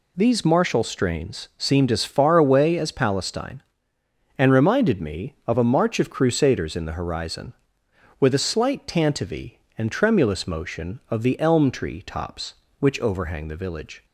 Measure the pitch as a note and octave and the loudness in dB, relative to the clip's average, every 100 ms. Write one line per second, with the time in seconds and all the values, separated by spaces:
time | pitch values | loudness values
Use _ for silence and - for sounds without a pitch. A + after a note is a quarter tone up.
0 | _ E3+ A#3 A#3 D#3+ E3+ F3 B2 G#2+ - | _ 0 2 2 2 2 2 0 -2 -2
1 | F#2+ E2 F2 - - _ - C#3 C3 G#2+ | -2 -2 -6 -12 -18 _ 0 2 2 0
2 | - - C#3+ E3+ C#3 C3+ D3+ E3+ D3+ - | 0 2 4 4 4 4 2 0 -4 -2
3 | A2+ G2 - - - C3 _ _ _ _ | -2 -2 -6 -10 -12 -14 _ _ _ _
4 | _ _ _ - C3+ C3 D#3 C4 G3+ F#2+ | _ _ _ 2 4 6 6 4 2 0
5 | D2+ D2+ A2+ _ - A#2 A#2+ C#3 A3+ - | -4 -8 -10 _ -2 0 2 2 0 -2
6 | D#3 - B2+ - C#3 G#2+ D#2+ F2 D#2+ E2 | -4 0 0 4 2 2 -2 -6 -6 -6
7 | E2+ E2 E2 - - - _ _ _ _ | -4 -4 -6 -10 -14 -18 _ _ _ _
8 | _ _ C3+ C3+ - A3 B3+ C#4+ - F3 | _ _ 2 2 -2 0 0 -2 -4 0
9 | D3+ C#3+ G2 C#2+ A#2 _ _ - A2+ - | 0 0 -8 -8 -12 _ _ -6 -4 0
10 | G#3+ A3 A#2 F#2+ - D#2+ - - E2+ A2+ | 2 4 2 0 -4 -8 -8 -10 -10 -10
11 | _ A2 B2 - D#3+ E3 C#3 - D#2 D2 | _ -2 -2 0 2 4 2 0 -8 -8
12 | - - - - - _ _ _ C#3+ - | -10 -8 -8 -10 -16 _ _ _ -2 0
13 | A#2+ F#2 D#2+ D#2+ D#2 D#2 F#2+ D#2+ C#2+ - | -4 -2 -4 -6 -8 -8 -8 -8 -12 -20
14 | _ | _